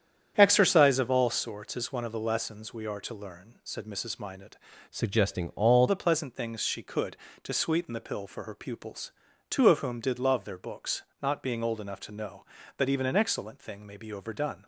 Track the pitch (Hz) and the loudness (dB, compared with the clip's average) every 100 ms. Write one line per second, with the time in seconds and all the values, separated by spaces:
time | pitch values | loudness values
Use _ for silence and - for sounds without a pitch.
0 | _ _ _ - 196 - 180 160 143 127 | _ _ _ 6 8 8 6 8 6 6
1 | 120 127 123 - 120 104 110 127 117 127 | 2 4 4 0 -6 -8 -8 -8 -6 -4
2 | 117 110 110 113 - 107 110 117 110 104 | -4 -2 0 -2 -4 -10 -12 -8 -6 -6
3 | - 107 101 87 101 117 - - 107 101 | -8 -10 -10 -12 -18 -18 -10 -8 -6 -8
4 | 113 - 101 95 98 - - - - - | -8 -8 -8 -10 -16 -20 -20 -20 -16 -4
5 | 107 110 95 - 85 - 107 123 127 190 | 0 4 2 2 -4 0 4 6 4 2
6 | - 160 135 - 117 113 - - - - | 2 0 -2 -8 -8 -4 -4 -6 -4 -4
7 | 101 - - - - 127 - 160 170 117 | -4 -8 -20 -16 -6 -4 0 -2 -2 -10
8 | - 113 98 - 98 104 - 113 110 - | -6 -8 -6 -10 -10 -8 -8 -8 -8 -12
9 | - _ _ _ _ - 240 156 131 120 | -14 _ _ _ _ 4 6 6 0 -2
10 | 131 120 131 127 104 92 117 104 - - | -2 0 0 0 -2 -10 -10 -8 -6 -8
11 | - _ 139 143 135 117 117 110 101 98 | -8 _ -4 -4 -4 -2 -2 -2 -6 -10
12 | - 104 104 - _ - - - 135 135 | -10 -8 -8 -10 _ -20 -20 -2 0 2
13 | 131 165 220 - 104 - - 101 104 101 | 2 2 0 -4 -6 -12 -12 -12 -12 -12
14 | 110 101 104 107 147 90 | -8 -8 -8 -4 -4 -4